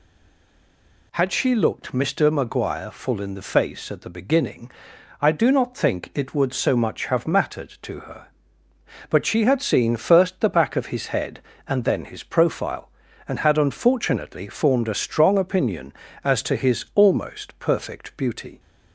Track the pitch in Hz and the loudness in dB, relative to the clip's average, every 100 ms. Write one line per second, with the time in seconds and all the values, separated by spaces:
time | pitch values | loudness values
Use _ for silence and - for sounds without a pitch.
0 | _ _ _ _ _ _ _ _ _ _ | _ _ _ _ _ _ _ _ _ _
1 | _ - 185 - 254 240 156 - - 127 | _ -2 -2 0 0 2 2 0 -6 -2
2 | 135 - 151 151 123 131 98 78 101 - | -2 2 2 2 0 0 0 -2 -8 -8
3 | - 104 101 98 - 147 85 90 - 98 | -4 -4 -4 -8 0 0 0 -6 -10 -10
4 | - 87 98 160 117 - 120 - - - | -10 -12 0 0 0 -8 -18 -18 -20 -20
5 | - - 147 156 240 277 254 - 147 90 | -20 0 0 2 2 2 0 0 -2 -2
6 | - - 131 147 135 - - 123 113 - | -6 -6 -4 -2 -2 0 0 2 0 -4
7 | - 127 160 185 135 - 73 - - - | -4 -2 0 0 0 -8 -14 -14 -12 -12
8 | - - - _ _ _ _ _ _ - | -12 -18 -20 _ _ _ _ _ _ -20
9 | - 151 - 220 220 269 - 143 113 117 | 0 0 2 2 2 2 2 2 2 -2
10 | - 170 185 _ 214 180 143 139 - 120 | 4 4 4 _ 0 2 2 -2 -4 -8
11 | - 104 71 76 - - - 131 120 98 | -4 -4 -4 -10 -20 -20 -4 -2 0 -2
12 | 76 90 - - 170 - 78 65 - _ | -4 -14 -2 2 2 0 -6 -6 -12 _
13 | _ _ - 131 151 151 143 - 240 262 | _ _ -8 0 2 2 0 2 2 2
14 | - 113 76 80 101 - 151 127 110 101 | 0 -2 -4 -10 -12 0 2 2 0 -4
15 | - - 160 202 185 190 123 80 65 - | -4 2 4 4 0 0 0 -4 -10 -16
16 | - - 139 131 - 127 131 117 - - | -20 -6 -2 0 0 0 0 0 0 4
17 | 202 139 - - - _ - 131 - 101 | 4 4 -4 -12 -18 _ -2 -2 -4 -14
18 | - - 131 - - - _ _ _ | -16 -4 -4 -4 -14 -18 _ _ _